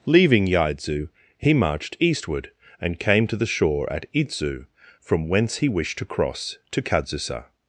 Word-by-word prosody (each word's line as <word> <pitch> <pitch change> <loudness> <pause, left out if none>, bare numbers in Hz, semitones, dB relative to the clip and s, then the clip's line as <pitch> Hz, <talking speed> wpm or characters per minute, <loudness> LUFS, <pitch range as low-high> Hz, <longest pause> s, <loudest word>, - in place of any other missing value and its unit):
Leaving 145 - +7
Yaidzu 75 -4 0 0.3
he 145 +2 +4
marched 75 - 0
eastward, 165 -4 0 0.3
and 85 -1 -4
came 105 +2 +4
to 115 - -3
the 115 +1 0
shore 75 -7 0
at - - -5
Idzu 75 - -2 0.3
from 80 0 -1
whence 105 +5 +1
he 145 - +2
wished 80 - -2
to - - -5
cross - - -3
to - - -1
Kadzusa. - - -3
100 Hz, 155 wpm, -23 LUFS, -, 0.3 s, Leaving